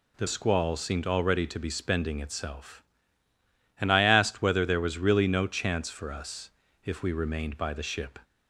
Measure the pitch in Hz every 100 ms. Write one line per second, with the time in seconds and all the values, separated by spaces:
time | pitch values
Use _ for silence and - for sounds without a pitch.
0 | _ - 101 - 117 95 82 80 - 92
1 | 87 92 90 90 82 82 80 - - 90
2 | 80 73 73 - 78 71 - - _ _
3 | _ _ _ _ _ _ _ _ 98 95
4 | 104 110 101 - 98 92 90 85 85 80
5 | 95 104 98 92 98 - 98 85 - -
6 | 76 71 - - - _ _ _ - 90
7 | 95 80 80 78 78 73 80 76 76 -
8 | 69 - _ _